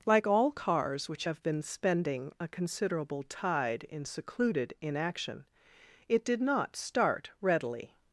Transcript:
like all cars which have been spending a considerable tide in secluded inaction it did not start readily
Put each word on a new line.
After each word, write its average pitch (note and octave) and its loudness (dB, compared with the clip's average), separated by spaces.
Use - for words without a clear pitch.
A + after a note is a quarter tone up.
like A3 6
all A3 4
cars D3 0
which D#3 -6
have D#3+ -4
been D#3 0
spending D3+ 0
a E3+ -6
considerable E3 -4
tide C#3 -2
in D3 -10
secluded D#3 -2
inaction D#3 -4
it A3+ 2
did A#3+ 0
not B3+ 0
start - 0
readily C3 0